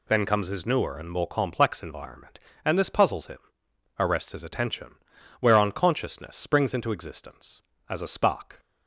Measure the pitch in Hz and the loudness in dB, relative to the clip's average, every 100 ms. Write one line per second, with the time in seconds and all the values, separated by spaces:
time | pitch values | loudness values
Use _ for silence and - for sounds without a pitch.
0 | _ 110 98 104 90 98 92 131 82 71 | _ 0 2 0 0 -6 -2 0 0 -4
1 | 82 87 85 - 92 - 143 - 85 71 | -6 -4 -2 -2 -4 2 2 2 -10 -10
2 | 67 64 - - - _ 156 180 190 - | -12 -16 -20 -20 -20 _ -2 0 0 2
3 | - 92 - - _ _ _ _ _ - | 2 2 -8 -14 _ _ _ _ _ -2
4 | 90 85 - 82 80 - 120 - - - | 0 0 -2 -10 -10 -4 -4 -4 -12 -20
5 | _ _ - - 120 110 104 - 180 - | _ _ -20 2 6 8 6 2 2 2
6 | 85 - - - - 143 135 123 113 101 | -6 -10 -12 -12 0 2 2 0 -2 -4
7 | 80 - - _ - - _ _ _ 90 | -6 -12 -16 _ -20 -20 _ _ _ -6
8 | 85 - 107 71 - - _ _ | -4 2 2 0 -12 -20 _ _